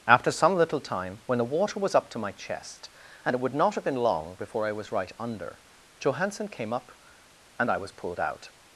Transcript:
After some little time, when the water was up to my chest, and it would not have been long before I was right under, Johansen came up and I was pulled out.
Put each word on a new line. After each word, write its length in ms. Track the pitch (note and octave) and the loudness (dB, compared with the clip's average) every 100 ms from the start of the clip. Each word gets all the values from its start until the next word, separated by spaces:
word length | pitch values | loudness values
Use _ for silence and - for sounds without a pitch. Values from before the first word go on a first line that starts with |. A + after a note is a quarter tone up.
| - | 8
After 240 | A#2+ - | 6 6
some 240 | - D#3+ | 4 4
little 240 | F#3 D#3+ D3+ | 6 2 2
time, 400 | - G2+ F#2 G2+ - | -2 -4 -4 -8 -2
when 100 | B2 | 0
the 80 | |
water 340 | A#2+ D3+ G#3 G#3+ | 2 0 0 0
was 140 | G3 | 2
up 160 | C3+ - | 2 2
to 100 | A#2+ | -8
my 120 | G2+ | -8
chest, 580 | - - E2+ - - - - - - | -8 -10 -10 -10 -18 -20 -20 -20 -4
and 120 | - | -2
it 40 | B2+ | 0
would 140 | B2+ | 0
not 220 | C#3+ F#3+ | 2 2
have 80 | G#3 | 2
been 120 | F3+ | -2
long 400 | C3 A#2+ E2+ D#2+ | 2 2 2 -4
before 300 | F#2 G#2+ A2+ | -10 -6 -4
I 60 | G#2+ | -2
was 200 | G#2+ G2+ | -4 -4
right 200 | G#2+ F#2 - | -4 -4 -6
under, 420 | A#2+ G#2+ D#2+ - - - - - | -8 -6 -10 -12 -20 -20 -20 -2
Johansen 480 | D3 C3 G3 G3+ G#3 | -2 0 -4 -4 -10
came 260 | - G#2+ | -6 -4
up 180 | B2 - - - - - - - - | -6 -8 -20 -20 -20 -20 -20 -20 -2
and 100 | A#2+ | 0
I 80 | F2+ | 0
was 140 | G2 | -4
pulled 280 | - F#2 F2 | -8 -8 -4
out. 300 | D#2 B1+ - - - | -4 -4 -16 -20 -20